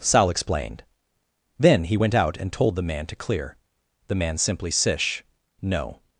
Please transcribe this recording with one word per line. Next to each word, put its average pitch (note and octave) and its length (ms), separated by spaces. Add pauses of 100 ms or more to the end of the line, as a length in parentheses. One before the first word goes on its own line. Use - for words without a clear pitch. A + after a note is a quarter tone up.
Sal G2+ 280
explained. C#2+ 520 (760)
Then B2+ 260
he G2+ 140
went G#2+ 180
out E2+ 240
and F#2+ 140
told A2 240
the F2+ 80
man D#2 240
to - 80
"Clear!" D2+ 400 (500)
The G2+ 100
man E2 220
simply F2+ 320
sish, - 540 (380)
"No." D#2 400 (180)